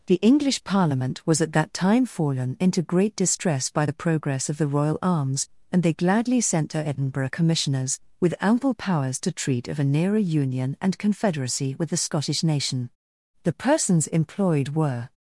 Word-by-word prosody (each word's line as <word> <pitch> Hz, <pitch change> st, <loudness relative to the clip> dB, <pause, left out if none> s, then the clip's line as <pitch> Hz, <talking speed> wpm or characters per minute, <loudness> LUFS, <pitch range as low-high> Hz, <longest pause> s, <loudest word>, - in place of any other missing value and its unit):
The 185 Hz, -, +5 dB
English 260 Hz, +6 st, +4 dB
parliament 145 Hz, -9 st, 0 dB
was 160 Hz, -1 st, +4 dB
at 160 Hz, 0 st, -1 dB
that 155 Hz, -1 st, +1 dB
time 210 Hz, +9 st, +3 dB
fallen 135 Hz, -, -3 dB
into 185 Hz, 0 st, +2 dB
great 185 Hz, +7 st, 0 dB
distress 180 Hz, -, +1 dB
by 155 Hz, -1 st, 0 dB
the 145 Hz, -1 st, -1 dB
progress 145 Hz, -4 st, -2 dB
of 155 Hz, -, -3 dB
the 160 Hz, -2 st, 0 dB
royal 145 Hz, +2 st, 0 dB
arms; 140 Hz, -7 st, 0 dB, 0.2 s
and 180 Hz, -1 st, +3 dB
they 170 Hz, -2 st, +3 dB
gladly 225 Hz, +9 st, +2 dB
sent 170 Hz, -8 st, +1 dB
to 155 Hz, -1 st, -4 dB
Edinburgh 135 Hz, -1 st, -3 dB
commissioners, 145 Hz, -5 st, 0 dB, 0.2 s
with 175 Hz, -5 st, +1 dB
ample 245 Hz, +6 st, +2 dB
powers 145 Hz, -10 st, -2 dB
to 185 Hz, -, -2 dB
treat 125 Hz, -4 st, -3 dB
of 150 Hz, -, -5 dB
a -, -, +1 dB
nearer 170 Hz, +10 st, +2 dB
union 140 Hz, -8 st, -1 dB
and 190 Hz, -1 st, 0 dB
confederacy 150 Hz, -, -1 dB
with 165 Hz, -, -3 dB
the 175 Hz, -, -1 dB
Scottish 155 Hz, -1 st, -1 dB
nation. 135 Hz, -5 st, -1 dB, 0.5 s
The 170 Hz, -, +1 dB
persons 200 Hz, -, +2 dB
employed 160 Hz, -3 st, 0 dB
were 140 Hz, -5 st, -2 dB
160 Hz, 170 wpm, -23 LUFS, 140-185 Hz, 0.5 s, The